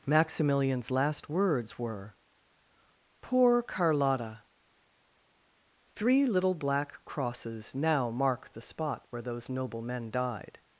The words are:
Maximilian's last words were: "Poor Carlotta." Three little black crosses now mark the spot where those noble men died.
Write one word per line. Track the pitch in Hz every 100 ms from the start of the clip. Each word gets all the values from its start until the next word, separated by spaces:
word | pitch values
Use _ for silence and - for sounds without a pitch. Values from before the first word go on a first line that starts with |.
| -
Maximilian's | 156 160 - 151 139 135 127 117
last | 127 143 151 -
words | 165 202 135 110 -
were: | 117 104 101 _ _ _ _ _ _ _ _ _ _ _
"Poor | - 254 247 240
Carlotta." | 240 208 170 147 139 131 113 110 _ _ _ _ _ _ _ _ _ _ _ _ _ _ _
Three | - 220 262
little | 277 185 185
black | 175 143 139 143 -
crosses | - - 123 120 117 113 107
now | 131 160 147 120
mark | 117 135 123 -
the | -
spot | - - 156 123 _
where | 120
those | 117 120 -
noble | 131 127 117
men | 117 123 113
died. | 127 127 110 - - _